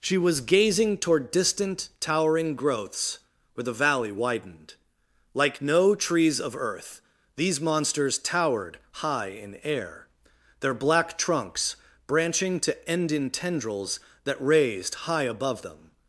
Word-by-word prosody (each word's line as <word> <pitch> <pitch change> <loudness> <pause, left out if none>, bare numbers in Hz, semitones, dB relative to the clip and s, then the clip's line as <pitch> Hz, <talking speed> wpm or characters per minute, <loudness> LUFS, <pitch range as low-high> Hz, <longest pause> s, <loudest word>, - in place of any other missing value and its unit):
She 190 - +1
was 175 -5 +2
gazing 205 - +4
toward 160 -8 +1
distant 185 +1 +1
towering 155 0 +1
growths 125 -7 -2 0.3
where 120 - -7
the 125 - -3
valley 130 -3 +2
widened. 95 -8 -5 0.6
Like 140 0 +2
no 175 +8 +5
trees 165 -7 +2
of - - -6
Earth, - - -7 0.3
these 165 +1 0
monsters 155 -4 +1
towered - - -1
high - - -3
in 100 +1 -13
air, 150 0 -5 0.5
their 135 0 0
black 165 +6 +2
trunks - - 0 0.3
branching 170 +2 +1
to - - -2
end 170 -1 0
in 145 -3 -1
tendrils 110 - -4 0.2
that 140 0 -3
raised 130 -10 +2
high 160 -3 -2
above 125 0 -3
them. 80 +1 -16
150 Hz, 130 wpm, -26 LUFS, 125-170 Hz, 0.6 s, no